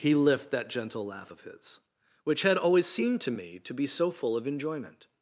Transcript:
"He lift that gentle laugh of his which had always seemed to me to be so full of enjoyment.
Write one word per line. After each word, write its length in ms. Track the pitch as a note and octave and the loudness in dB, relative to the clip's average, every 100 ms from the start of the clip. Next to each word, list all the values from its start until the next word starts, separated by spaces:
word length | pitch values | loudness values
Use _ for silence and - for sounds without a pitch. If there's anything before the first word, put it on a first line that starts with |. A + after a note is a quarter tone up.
"He 140 | D3 | 4
lift 340 | D3 C#3+ C3 - | 6 6 4 0
that 180 | C3 A#2+ | -4 -2
gentle 380 | B2 A2 A2+ | -6 -6 -8
laugh 260 | G2+ G2 F#2+ | -8 -10 -16
of 120 | E2+ | -18
his 400 | - - - - _ _ _ _ | -18 -16 -16 -18 _ _ _ _
which 200 | - D3 | -2 2
had 140 | G3 F#3 | 2 4
always 300 | F3 F3+ F3 | 6 4 4
seemed 320 | - A#3 B3 | 2 0 0
to 140 | - | -2
me 260 | A2+ F2 F2+ | -6 -8 -14
to 160 | - | -10
be 140 | B2+ C#3 | -4 -4
so 240 | - F3 | 0 -2
full 260 | E3+ B2 A#2 | 0 -2 -2
of 80 | B2 | -4
enjoyment. 640 | C#3+ D3+ D#3 A2+ _ - _ | -6 -6 -8 -10 _ -20 _